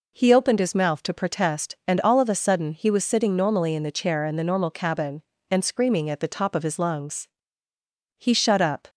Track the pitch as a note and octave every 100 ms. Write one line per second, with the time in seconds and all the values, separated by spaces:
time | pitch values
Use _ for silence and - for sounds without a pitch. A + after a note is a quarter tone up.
0 | _ - A#3+ B3 B3+ G#3+ F#3 F#3+ F#3 D#3
1 | - F3+ F3+ - F3 D#3 - - - F3+
2 | G#3+ C4 A#3+ G3 - F#3 D3+ D#3 G#3+ G3+
3 | - A3+ G#3+ F#3 G3 G#3 E3 D#3 D3+ -
4 | F3+ D#3 D3+ D#3+ E3 F#3+ E3+ - F3 D#3+
5 | D3 D#3 _ _ _ F#3+ - - B3+ F#3+
6 | D3+ D3 D#3 - G3 D#3+ D#3 - F3 D3+
7 | D3 - - _ _ _ _ _ _ _
8 | _ _ - A#3 - G3 E3 C#3+ -